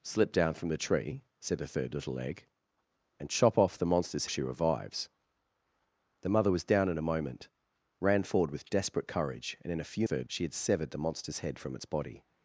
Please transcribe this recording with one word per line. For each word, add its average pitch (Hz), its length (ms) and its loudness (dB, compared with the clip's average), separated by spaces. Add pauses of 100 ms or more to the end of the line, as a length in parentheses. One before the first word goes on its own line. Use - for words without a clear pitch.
Slip - 280 2
down 80 240 4
from 85 140 -4
the 78 100 0
tree," 82 420 -2 (180)
said 80 200 -2
the 71 80 -6
third 65 260 -4
little 71 240 -4
egg," 64 300 -8 (720)
and 73 100 -10
chop - 260 4
off 98 220 4
the - 80 0
monster's 87 420 2
she - 140 -4
revives." 64 680 -2 (1120)
The - 80 -2
mother 104 200 4
was 90 140 2
down 98 240 4
in 82 100 0
a 80 140 -2
moment, 76 380 -4 (500)
ran 98 240 4
forward 85 260 2
with 73 180 -8
desperate - 380 0
courage, 69 560 -4
and 87 100 -6
in 82 80 -2
a - 120 -8
few 110 160 0
third 64 260 -2
she - 180 -4
had 78 100 -4
severed 78 380 0
the 71 60 -8
monster's - 420 -4
head 71 200 -6
from 65 160 -8
its - 100 -12
body. - 380 -6 (200)